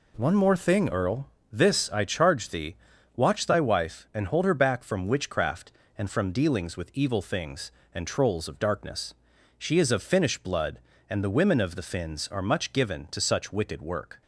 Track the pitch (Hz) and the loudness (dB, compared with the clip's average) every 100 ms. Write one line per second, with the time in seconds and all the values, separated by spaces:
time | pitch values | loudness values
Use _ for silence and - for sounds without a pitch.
0 | _ - 123 202 190 185 - 196 156 92 | _ -2 2 4 4 4 4 2 2 0
1 | 90 120 139 _ _ 107 190 196 - 107 | 0 -2 -8 _ _ 2 4 4 0 -2
2 | 101 - 170 143 - 85 78 - _ _ | -2 4 4 4 -2 -6 -8 -12 _ _
3 | _ - 143 208 - 170 135 95 82 - | _ 0 2 2 2 2 4 2 2 -6
4 | - 107 95 160 190 147 135 123 - 101 | -8 -6 -2 0 0 2 2 2 -4 -4
5 | 92 143 - - 82 73 - _ _ - | 0 -2 -2 -2 -2 -4 -14 _ _ -8
6 | 101 - 98 90 156 117 85 - 85 - | -4 -2 -2 0 2 0 -2 -8 -8 -2
7 | 139 113 - 98 76 69 - _ _ 95 | 0 -2 -2 -4 -4 -10 -14 _ _ -8
8 | 85 - 131 85 80 69 107 104 - - | -6 0 0 0 -6 -2 -2 0 -6 -10
9 | - - _ _ _ _ - 165 143 113 | -12 -16 _ _ _ _ 0 2 2 0
10 | - 185 156 - 92 87 76 - _ _ | 2 2 2 -2 -2 -2 -2 -6 _ _
11 | _ 101 101 110 196 143 92 85 - 95 | _ -2 0 2 4 4 2 -4 -6 -6
12 | 80 76 - 98 95 156 - 135 117 76 | -4 -6 -6 -4 -2 -2 -2 -2 -2 -4
13 | 73 - - 98 - 98 104 98 76 87 | -8 -4 -2 -2 -2 -4 -4 -6 -6 -8
14 | - - | -8 -20